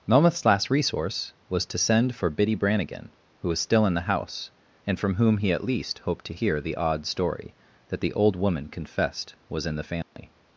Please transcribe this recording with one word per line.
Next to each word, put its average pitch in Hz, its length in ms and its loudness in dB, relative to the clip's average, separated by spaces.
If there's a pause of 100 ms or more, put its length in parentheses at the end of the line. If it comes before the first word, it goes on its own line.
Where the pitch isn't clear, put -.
Melmoth's 160 380 4
last 101 260 4
resource 92 640 -2 (140)
was 90 200 -2
to - 100 -8
send 117 380 2
for 87 140 0
Biddy 104 260 2
Brannigan, 101 560 -2 (280)
who 92 100 -4
was 82 100 -2
still 110 260 4
in 92 80 2
the 85 80 0
house, 87 500 -4 (360)
and 98 120 -2
from 98 160 0
whom 110 220 4
he 101 160 0
at 80 120 0
least 110 360 -4
hoped - 260 -4
to - 80 -10
hear 85 280 0
the 73 160 -6
odd 78 280 -2
story 78 500 -4 (340)
that 90 120 -6
the 87 120 0
old 104 240 4
woman 87 320 -2
confessed - 680 -6 (140)
was 80 180 -6
in 78 100 -4
the 76 60 -4
family. - 480 -10 (260)